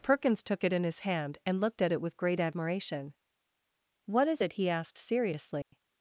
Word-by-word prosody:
Perkins 270 -4 +4
took 200 -4 -2
it 185 -1 +4
in 180 -1 +2
his 165 -1 -1
hand 160 -7 -2
and 185 0 +1
looked 220 -1 0
at 175 -1 +4
it 165 - +1
with 170 0 -5
great 180 0 +1
admiration. 165 -3 -2 0.9
"What 250 +8 +4
is 320 -1 +2
it?" 175 - +2
he 190 -3 0
asked 165 -2 -2
seriously. 165 - -2
180 Hz, 190 wpm, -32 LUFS, 165-210 Hz, 0.9 s, Perkins